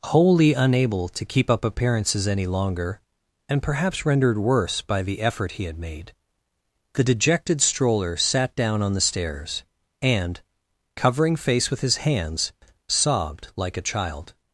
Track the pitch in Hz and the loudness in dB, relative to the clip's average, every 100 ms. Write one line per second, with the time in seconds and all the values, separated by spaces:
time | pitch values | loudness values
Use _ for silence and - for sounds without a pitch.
0 | - 156 180 175 156 131 131 127 127 98 | 4 4 6 6 6 6 2 4 2 -2
1 | 90 - - 131 123 117 117 - 123 113 | -4 -8 -2 0 2 0 0 -2 0 0
2 | 101 104 98 98 92 92 98 90 87 104 | 0 -2 -2 -2 -2 -2 -2 -2 -6 -8
3 | _ _ _ _ - 143 151 143 185 - | _ _ _ _ -4 -4 -2 -2 -2 -2
4 | 156 139 131 107 104 131 87 - - 98 | 0 4 4 2 2 0 0 -6 -2 -4
5 | 95 98 113 - 92 - 87 82 82 76 | -2 -2 -2 -2 -8 -6 -8 -8 -10 -12
6 | - _ _ _ _ _ _ _ _ - | -16 _ _ _ _ _ _ _ _ 0
7 | 127 113 147 170 - 156 - - 127 110 | 2 4 2 2 0 0 0 2 2 2
8 | 90 87 - 131 127 - 110 107 101 98 | 0 -2 0 0 -2 0 0 0 0 0
9 | - 98 82 73 78 - _ _ _ _ | 0 -2 -4 -6 -8 -10 _ _ _ _
10 | 131 110 87 90 _ _ _ _ _ - | 0 0 -2 -6 _ _ _ _ _ 0
11 | 127 127 160 160 - 123 - 139 131 - | 0 2 0 2 0 0 0 -2 -2 -2
12 | 151 127 80 80 - _ - _ - - | 0 0 -2 -4 -6 _ -20 _ -6 0
13 | 151 120 78 73 - - 92 - - 110 | 0 0 -2 -8 -12 -6 -6 -4 -6 -4
14 | 87 71 - _ _ | -4 -8 -14 _ _